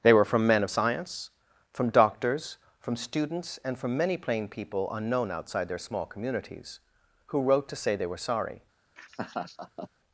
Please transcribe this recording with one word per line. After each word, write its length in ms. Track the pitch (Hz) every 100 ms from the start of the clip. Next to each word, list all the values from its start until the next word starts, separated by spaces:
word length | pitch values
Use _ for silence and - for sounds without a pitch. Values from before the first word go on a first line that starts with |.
They 100 | 117
were 120 | 113
from 220 | 104 117 113
men 160 | 107
of 80 | 101
science, 600 | - 113 143 180 - - _ _ _ _
from 180 | - 123
doctors, 640 | 127 107 - 123 147 - - _ _
from 160 | -
students, 640 | 117 - 156 151 170 165 -
and 120 | 135 123
from 200 | 127 127
many 200 | 175 180
plain 300 | - 113 104
people 460 | - 101 98 95
unknown 380 | 110 110 123 110
outside 380 | 85 - 101 87
their 120 | 90
small 260 | - 104
communities, 760 | 82 101 120 113 - 85 - - _ _ _ _ -
who 140 | 143
wrote 260 | 131 139 139
to 60 |
say 200 | 143 120
they 160 | 101 90
were 120 | 90
sorry. 380 | - 113 98 - _ _ _ - - - - - - - - - - _ _